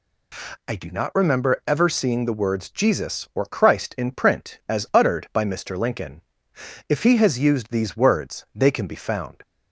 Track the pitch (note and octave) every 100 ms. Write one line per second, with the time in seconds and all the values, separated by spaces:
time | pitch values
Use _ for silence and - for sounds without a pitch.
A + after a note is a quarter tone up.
0 | _ _ _ - - - - A2 E2 F#2+
1 | B2+ F#3+ F3+ B2+ C3 - - D3 E3+ -
2 | B2+ A#2+ A#2+ G#2+ G2 G2 - - A3 C#3+
3 | D#2 - - - G2+ - G#3+ G#2 - -
4 | B2 - G#3+ F2 - - - G#2+ G#2+ A#3
5 | E3+ E2 - A2 G#2+ F#2+ - F#2 A#2+ A#2+
6 | D2+ D#2 _ _ _ - - - _ D3
7 | A3+ A#3+ G#3+ B2 D3 C#3+ G#2+ A#2 G#2+ A2
8 | B2+ E2+ C#2 - _ G#2 C3+ C3 F#2 D#2+
9 | - G2+ C#2+ - - _ _